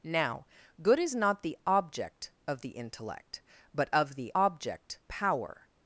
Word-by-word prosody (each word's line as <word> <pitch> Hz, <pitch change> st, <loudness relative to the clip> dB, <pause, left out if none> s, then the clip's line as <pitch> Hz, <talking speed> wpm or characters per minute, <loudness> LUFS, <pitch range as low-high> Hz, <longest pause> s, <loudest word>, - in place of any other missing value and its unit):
Now 160 Hz, 0 st, 0 dB, 0.3 s
good 470 Hz, -, +7 dB
is 345 Hz, -4 st, +1 dB
not 205 Hz, -4 st, +3 dB
the 165 Hz, -, -4 dB
object 190 Hz, -5 st, +1 dB, 0.2 s
of 145 Hz, -4 st, -3 dB
the 130 Hz, -, -9 dB
intellect, 115 Hz, -2 st, -10 dB, 0.3 s
but -, -, +1 dB
of 150 Hz, -2 st, +4 dB
the 125 Hz, -4 st, -9 dB
object 190 Hz, -5 st, +1 dB
power. -, -, -2 dB
160 Hz, 145 wpm, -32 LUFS, 140-200 Hz, 0.3 s, good